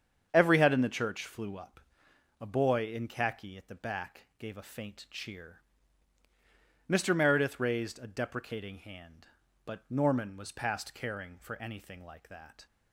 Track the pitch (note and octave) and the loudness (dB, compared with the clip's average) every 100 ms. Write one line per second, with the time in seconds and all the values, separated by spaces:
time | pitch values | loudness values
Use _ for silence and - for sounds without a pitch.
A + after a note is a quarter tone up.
0 | _ _ _ E3 E3+ D#3+ D3+ C3+ A#2+ - | _ _ _ 6 8 8 8 6 2 0
1 | A2+ G2 - - G#2+ F#2+ E2+ - _ _ | -4 -4 -12 -8 -8 -8 -14 -20 _ _
2 | _ _ _ _ G#2 B2+ C3+ A#2+ A2 A2+ | _ _ _ _ -4 2 4 4 0 -6
3 | A2+ - A#2 - G2+ F#2+ _ F2+ A2+ G2 | -8 0 0 0 -14 -14 _ -10 -6 -6
4 | F2+ - _ _ A2 G2+ - - G#2 G2+ | -8 -14 _ _ -12 -12 -14 -12 -12 -14
5 | - - - F#2+ E2 F2 _ _ _ _ | -16 -12 -12 -12 -16 -20 _ _ _ _
6 | _ _ _ _ _ _ _ _ - F#3 | _ _ _ _ _ _ _ _ -2 0
7 | F#3+ E3+ D3+ C#3+ C#3 - B2 A#2 A2 - | 2 4 6 6 2 0 0 0 -2 -8
8 | A#2+ G2 A#2+ B2+ - A2 G2+ F#2+ G#2+ F#2 | -10 -6 -4 -6 -8 -10 -10 -14 -14 -16
9 | E2+ D#2+ - _ _ _ - A2 _ C3 | -18 -20 -20 _ _ _ -12 -12 _ 2
10 | C#3+ B2+ G#2 G2 G2+ - A#2 G2+ - - | 2 2 -2 -10 -14 -4 -4 -2 -8 -10
11 | A#2 G2+ F2+ F2 - A2+ A2+ G#2 - F#2 | -8 -8 -10 -16 -14 -10 -8 -10 -14 -18
12 | F2 D2+ - F2 D#2+ - - _ _ | -16 -20 -18 -18 -18 -20 -20 _ _